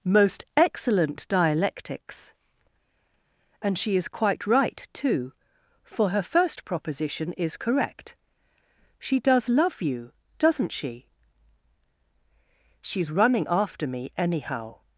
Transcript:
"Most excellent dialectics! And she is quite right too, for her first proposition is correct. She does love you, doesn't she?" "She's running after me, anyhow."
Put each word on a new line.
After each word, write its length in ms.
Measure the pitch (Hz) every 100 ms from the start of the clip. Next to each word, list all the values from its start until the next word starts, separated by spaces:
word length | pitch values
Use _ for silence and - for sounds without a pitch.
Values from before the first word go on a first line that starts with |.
"Most 400 | 180 208 202 - - -
excellent 720 | 339 - - 196 160 - -
dialectics! 1040 | 190 165 151 190 - - 147 - - - _ _ _ _ _ _ _ _ _ _ _ _ _
And 160 | 208 185
she 200 | 214 185
is 100 | 175
quite 400 | - 208 - -
right 400 | 247 - - -
too, 400 | - 277 165 127 _ _ _ _ _
for 280 | _ - 196
her 120 | 202
first 400 | 202 339 359 -
proposition 720 | - 170 - 143 151 - 160
is 240 | - 165 -
correct. 580 | - 269 - - - - _ _ _ _ _ _ _ _
She 200 | - 262
does 300 | 269 254 247
love 320 | 240 349 -
you, 320 | 165 123 120 _ _ _
doesn't 340 | - 214 208
she?" 380 | - 139 120 _ _ _ _ _ _ _ _ _ _ _ _ _ _ _ _ _ _
"She's 300 | - 196 151
running 340 | 156 233 247 151
after 380 | 175 208 - 135
me, 260 | 127 123 -
anyhow." 640 | 175 165 - 127 113 117 _